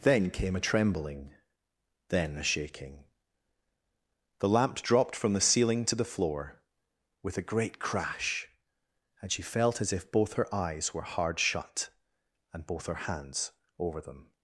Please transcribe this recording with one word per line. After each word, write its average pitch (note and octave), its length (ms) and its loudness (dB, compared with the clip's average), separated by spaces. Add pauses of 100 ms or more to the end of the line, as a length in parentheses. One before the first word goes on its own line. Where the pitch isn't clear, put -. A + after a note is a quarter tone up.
Then G#2+ 300 6
came F#2 240 -2
a F#2 40 -2
trembling, D2+ 720 0 (760)
then D#2+ 260 0
a D2+ 80 -8
shaking; C#2+ 600 -6 (1300)
the G2+ 100 2
lamp A#2+ 320 4
dropped A#2+ 340 4
from G#2 180 0
the G2 80 2
ceiling A#2 440 4
to A#2+ 100 0
the A2+ 120 0
floor D2 560 -2 (600)
with F#2+ 140 -4
a G2 60 -2
great A2 360 -2
crash, - 680 -4 (720)
and F#2+ 100 -10
she - 120 -4
felt A#2 400 2
as G2+ 100 0
if F#2 180 -4
both G#2+ 240 2
her - 200 0
eyes E2 400 -2
were E2 80 -4
hard E2+ 360 -2
shut - 520 -2 (600)
and E2 160 -10
both E2 200 -4
her E2+ 80 -4
hands C#2+ 580 -6 (260)
over E2 220 -4
them. C#2 320 -16 (120)